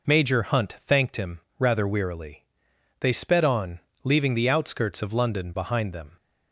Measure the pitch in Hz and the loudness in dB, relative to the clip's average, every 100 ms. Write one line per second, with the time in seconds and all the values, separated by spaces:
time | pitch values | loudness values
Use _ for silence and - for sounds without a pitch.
0 | - 156 131 127 101 135 101 - - 143 | 4 2 4 0 2 0 0 -8 0 2
1 | 123 - 92 85 _ _ 127 107 101 104 | 2 -4 -6 -8 _ _ 0 2 0 0
2 | 92 85 78 76 _ _ _ _ _ _ | -2 -6 -12 -16 _ _ _ _ _ _
3 | 135 - - 175 151 120 92 87 _ _ | -2 0 2 2 4 0 -2 -10 _ _
4 | 131 147 139 117 120 151 147 - 110 - | 0 0 2 0 2 0 -2 -2 -2 -2
5 | 104 113 120 98 87 90 90 120 104 87 | -2 0 0 -2 -6 -6 -4 -2 -4 -8
6 | 78 - _ _ _ | -14 -20 _ _ _